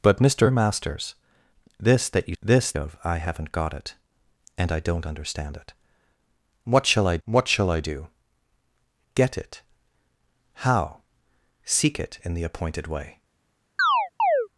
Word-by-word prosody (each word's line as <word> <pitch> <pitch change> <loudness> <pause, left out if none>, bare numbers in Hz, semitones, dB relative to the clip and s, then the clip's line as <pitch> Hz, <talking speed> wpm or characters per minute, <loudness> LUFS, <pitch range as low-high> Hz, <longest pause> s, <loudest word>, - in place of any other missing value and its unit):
"But, 100 -1 +6
Mister 135 +2 +6
Masters 110 -5 -1 0.6
this, 120 +3 +4
that - - -1
you - - -5
this 120 +3 +4
of 75 +3 -6
I 85 0 -1
haven't 80 -2 -7
got 80 -1 -3
it; - - -11 0.6
and 90 -1 -2
I 80 - -1
don't 85 +1 -3
understand 75 -1 -8
it. - - -22 0.9
What 135 +3 +4
shall 105 -7 +5
I 85 -2 +1
what 125 +3 +2
shall 100 -7 +4
I 80 -2 0
do?" 75 +1 -8 1.1
"Get 130 0 +3
it." - - -11 1.0
"How?" - - +1 0.6
"Seek - - +3
it - - -8
in 85 -1 -6
the 85 0 -4
appointed 80 0 -7
way." 75 -1 -9
85 Hz, 135 wpm, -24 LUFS, 80-115 Hz, 1.1 s, But